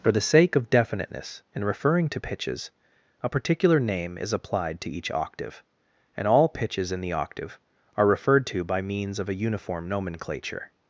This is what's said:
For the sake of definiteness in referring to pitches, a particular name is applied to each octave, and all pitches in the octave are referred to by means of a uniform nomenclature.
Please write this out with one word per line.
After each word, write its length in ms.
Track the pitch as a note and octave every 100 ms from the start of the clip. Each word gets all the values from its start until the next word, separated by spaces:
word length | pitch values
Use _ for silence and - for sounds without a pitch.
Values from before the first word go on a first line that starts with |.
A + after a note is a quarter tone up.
For 100 | A#2
the 80 | G#2+
sake 360 | - D#3 F3
of 160 | C#3 A#2
definiteness 720 | B2 A2+ G2+ - C2+ - - _
in 100 | -
referring 460 | G2+ - C#3 E3+ D#3+
to 100 | A#2
pitches, 540 | - G2 - B1 - _ _ _ _ _
a 80 | B2+
particular 520 | C3+ - E3 F3+ D#3
name 380 | A2+ F#2 E2+ F2+
is 120 | G2+
applied 480 | G#2+ - G2 E2 E2
to 100 | -
each 180 | E2 -
octave, 540 | D#2+ D#2+ - - - _ _ _ _ _
and 120 | - G#2
all 220 | B2 D#3+
pitches 420 | - A2 - F2+
in 100 | F#2
the 120 | F2+
octave 460 | D#2+ D2+ - - - _ _ _
are 100 | -
referred 420 | G#2 G2 - C#3 B2+
to 140 | G2 F2
by 160 | F#2+
means 380 | F#2+ G2+ G2 G2
of 100 | G2
a 40 |
uniform 540 | F#2+ A2 G#2+ - F2 E2+
nomenclature. 840 | G2+ F#2 E2 - C#2+ - - - _